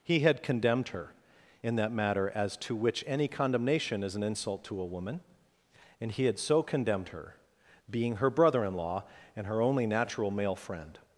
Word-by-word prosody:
He 170 -3 +3
had 155 0 +5
condemned 120 -3 +2
her - - -10 0.5
in 115 0 -1
that 110 -1 +1
matter 100 -3 +1
as 100 -1 -2
to 120 - -5
which 115 +1 0
any 145 +1 +1
condemnation 130 -4 +1
is 100 0 -4
an 105 - -3
insult 105 -2 -3
to 100 -3 -6
a - - -4
woman; 90 - -7 0.8
and 115 -1 -5
he 130 +5 0
had - - +2
so 155 +1 +4
condemned 110 - -1
her, - - -14 0.6
being 120 -1 -1
her 135 +3 +3
brother 155 -4 +6
in 95 -2 -2
law 90 +3 -4 0.3
and 105 -2 -8
her 110 +1 0
only 125 -1 +3
natural 110 -1 0
male 100 -1 -1
friend. 85 -5 -11
110 Hz, 190 wpm, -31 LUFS, 100-130 Hz, 0.8 s, brother